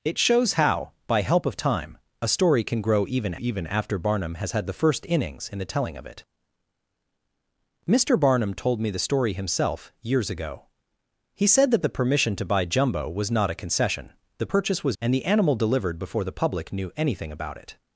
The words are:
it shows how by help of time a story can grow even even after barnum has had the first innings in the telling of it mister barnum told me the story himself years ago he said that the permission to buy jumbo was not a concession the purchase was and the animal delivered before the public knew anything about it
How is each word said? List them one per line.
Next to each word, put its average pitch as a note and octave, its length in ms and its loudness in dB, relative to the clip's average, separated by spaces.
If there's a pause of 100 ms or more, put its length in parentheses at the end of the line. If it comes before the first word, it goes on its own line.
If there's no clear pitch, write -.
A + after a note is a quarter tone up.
it E3+ 140 -2
shows A#3+ 360 4
how G#2 400 2 (120)
by - 160 2
help C#3 240 2
of - 100 -2
time F2+ 440 -2 (240)
a A#2 40 -2
story D3+ 360 2
can A2+ 180 -2
grow G#2 260 2
even G#2+ 320 -2
even G2 300 -4
after G2+ 320 -2
barnum F#2 360 -2
has F#2 160 -4
had G#2 140 -2
the F#2+ 140 -6
first - 260 2
innings A#2 440 -2
in G2 100 -8
the G2 60 -4
telling G2 300 -4
of C2 120 -12
it - 160 -16 (1600)
mister A#3+ 320 4
barnum B2+ 380 4
told B2 260 0
me A2 80 0
the F#2 80 -4
story B2 360 0
himself F#2+ 680 -4
years A2+ 300 0
ago D#2 320 -6 (720)
he G3+ 100 0
said C4 240 4
that A3 140 2
the D3+ 60 0
permission B2+ 480 2
to G2+ 80 -2
buy F#2+ 200 2
jumbo F2 460 0
was G2+ 180 -2
not G#2+ 220 2
a E2+ 40 -4
concession - 580 -4 (260)
the A2+ 80 -2
purchase G3 360 0
was B2+ 180 0
and A#2+ 140 0
the C3 120 0
animal F3 300 2
delivered G#2+ 440 0
before F#2+ 240 -2
the F2+ 160 -6
public G#2 340 -2
knew F#2+ 240 -4
anything A#2 340 -2
about D#2 280 -8
it - 180 -20 (200)